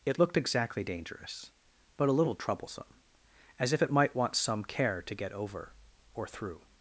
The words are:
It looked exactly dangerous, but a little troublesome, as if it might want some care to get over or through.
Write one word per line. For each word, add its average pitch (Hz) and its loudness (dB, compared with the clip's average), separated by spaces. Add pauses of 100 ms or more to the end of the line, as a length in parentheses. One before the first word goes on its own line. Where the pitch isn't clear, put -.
It 135 0
looked 170 4
exactly 117 0
dangerous, - -8 (440)
but 143 4
a 135 4
little 139 2
troublesome, - -6 (580)
as 131 2
if 156 4
it 165 4
might 143 6
want 123 2
some 107 0
care 104 0
to - -8
get 95 -6
over 98 -8 (380)
or - -4
through. 90 -8 (200)